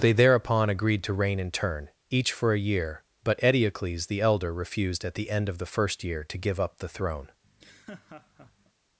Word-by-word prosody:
They 115 0 +7
thereupon 115 -3 +6
agreed 105 0 +1
to 100 - -2
reign 100 0 0
in 90 -1 -5
turn, 75 -7 -3 0.2
each 130 -2 +2
for 115 -2 +2
a 105 - +1
year; 90 -6 -2 0.2
but 110 -1 +1
Eteocles, 105 -9 +2
the 105 -1 -3
elder, 105 -5 +2
refused 90 +1 -3
at 90 - -5
the 105 +3 -6
end 105 -1 -1
of 90 -3 -5
the 90 - -6
first 100 +2 -1
year 85 -4 -5
to 85 +4 -9
give 95 +1 -2
up - - -3
the - - -8
throne. - - -6
100 Hz, 185 wpm, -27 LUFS, 90-110 Hz, 0.2 s, They